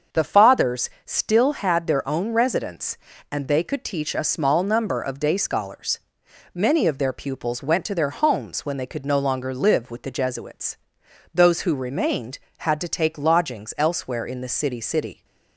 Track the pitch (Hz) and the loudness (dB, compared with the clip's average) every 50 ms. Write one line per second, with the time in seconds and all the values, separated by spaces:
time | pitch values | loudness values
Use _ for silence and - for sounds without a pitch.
0 | _ _ _ 165 147 - - 202 214 247 262 190 143 123 123 123 - - - _ | _ _ _ -2 -2 4 6 8 8 8 8 6 2 0 0 -4 -6 -8 -10 _
1 | _ - - - - - 214 226 247 285 285 - - 190 170 170 170 160 151 139 | _ -8 -6 -6 0 2 4 4 4 4 0 0 0 0 0 2 2 2 0 0
2 | - 135 151 165 190 233 226 226 240 254 208 143 117 95 87 - - - - _ | 0 0 -2 0 0 0 2 2 2 2 0 -2 -4 -4 -8 -10 -10 -10 -10 _
3 | _ - - - - _ 143 147 139 131 147 156 180 - 285 262 _ - - 160 | _ -20 -20 -20 -12 _ -6 -6 0 2 2 2 2 0 -4 -6 _ -6 -4 -4
4 | 151 - - 120 156 - - - 151 135 147 170 185 202 214 233 226 170 135 120 | -4 -2 -4 -4 -2 -4 -2 0 2 2 2 2 2 2 0 0 0 0 -2 -2
5 | - 127 135 139 147 147 175 196 - - - 113 104 98 98 _ - - - - | -2 -4 -4 -2 0 0 0 0 -2 -2 -2 -4 -4 -6 -12 _ -8 -8 -8 -8
6 | _ _ _ _ _ _ - - - - _ 175 190 247 311 330 233 165 143 135 | _ _ _ _ _ _ -20 -20 -20 -12 _ 0 2 2 2 4 2 2 0 0
7 | 139 135 127 - - 139 131 - - 120 123 - - 139 165 185 - - 202 175 | -2 -2 -2 -4 -6 -6 -6 -2 -4 -4 -4 -4 0 0 0 0 0 -2 0 0
8 | 151 139 139 - 302 311 240 151 117 92 - - - 147 139 139 131 - - 151 | 0 -2 0 0 2 2 2 0 -2 -6 -10 -6 -6 -4 -4 -4 -6 -6 -8 -6
9 | 135 143 143 143 139 139 131 131 123 131 131 127 151 208 196 127 117 - 117 - | -2 0 0 2 2 0 -2 -2 -4 -6 -4 0 2 2 2 2 0 -4 -12 -8
10 | - 139 123 - 131 131 123 120 101 104 - _ - - - _ _ _ _ _ | -8 -6 -2 -2 -2 -2 -2 -6 -12 -12 -14 _ -10 -10 -10 _ _ _ _ _
11 | _ _ - - _ _ _ 175 175 175 170 - - 180 151 131 127 123 135 165 | _ _ -20 -20 _ _ _ 6 6 6 6 2 0 -2 0 0 -2 -4 -2 -2
12 | 247 330 277 151 113 117 139 - _ _ _ _ - 165 151 151 180 165 - - | 0 0 0 -2 -4 -8 -12 -14 _ _ _ _ -2 -2 0 0 -2 -8 -2 0
13 | 160 160 - - 143 156 165 170 170 - 123 101 104 - - - 151 165 175 - | 0 -2 0 0 2 4 4 4 2 0 -8 -10 -10 -10 -2 0 0 0 0 -2
14 | - - 123 117 107 98 127 127 127 123 - - - 135 123 117 113 - - 160 | -6 -4 -4 -4 -4 -4 -6 -6 -6 -6 -4 -2 -2 -2 -2 -4 -6 -2 -2 -2
15 | 135 104 - _ _ _ _ _ _ _ _ | -2 -4 -12 _ _ _ _ _ _ _ _